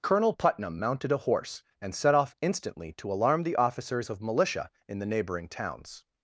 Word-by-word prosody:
Colonel 210 +3 +4
Putnam 100 - 0
mounted 135 +6 -2
a 145 - +5
horse, - - -1 0.2
and 95 -2 -8
set 145 -1 +5
off 140 -1 +4
instantly 85 - -3
to 100 +5 -8
alarm 150 - +3
the 170 - -2
officers 120 0 0
of 110 -2 -7
militia 110 0 0 0.2
in 100 0 -7
the 100 - -5
neighboring 90 -5 -3
towns. - - -8
120 Hz, 185 wpm, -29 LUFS, 100-145 Hz, 0.2 s, a